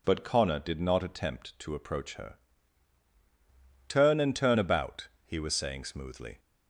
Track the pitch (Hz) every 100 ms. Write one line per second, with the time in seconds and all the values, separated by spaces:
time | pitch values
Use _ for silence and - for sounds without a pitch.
0 | - 92 - 120 101 73 78 80 90 90
1 | 90 - 80 62 - _ - 73 - 76
2 | - - 52 - _ _ _ _ _ _
3 | _ _ _ _ _ _ - _ _ 139
4 | 147 156 143 127 131 117 90 85 65 -
5 | - _ _ 82 76 - 69 67 65 73
6 | 65 62 58 60 _ _